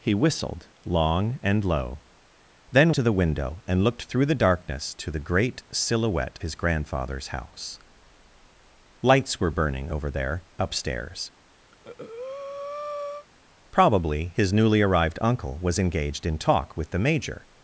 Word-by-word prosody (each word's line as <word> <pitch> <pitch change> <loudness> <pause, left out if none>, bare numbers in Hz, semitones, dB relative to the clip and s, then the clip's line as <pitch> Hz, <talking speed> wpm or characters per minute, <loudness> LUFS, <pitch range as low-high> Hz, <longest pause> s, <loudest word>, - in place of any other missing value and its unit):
He 110 -4 +1
whistled, 150 +9 0 0.2
long 85 - +1
and 100 +2 +2
low, 70 -7 -2 0.7
then 150 +5 +7
to 140 -3 +1
the 115 -5 +2
window 80 - -1
and 90 +1 +2
looked 120 +1 +1
through 135 +3 +1
the 145 -7 +1
darkness 90 -7 +1
to - - -8
the 80 - -5
great 90 - 0
silhouette 110 - 0
his 80 -1 -6
grandfather's 75 -5 -3
house. - - -9 1.2
Lights 130 -2 +4
were 90 - +2
burning 70 -1 -2
over 75 -1 -4
there, 70 +6 -4
upstairs; - - -4 2.4
probably 85 - +3
his 100 -2 +2
newly 110 0 +5
arrived 90 -4 +3
uncle 115 - -1
was 90 -1 0
engaged 80 -5 -1
in 80 -2 -1
talk - - +1
with - - -6
the - - -2
Major. - - -1
90 Hz, 135 wpm, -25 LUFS, 75-110 Hz, 2.4 s, then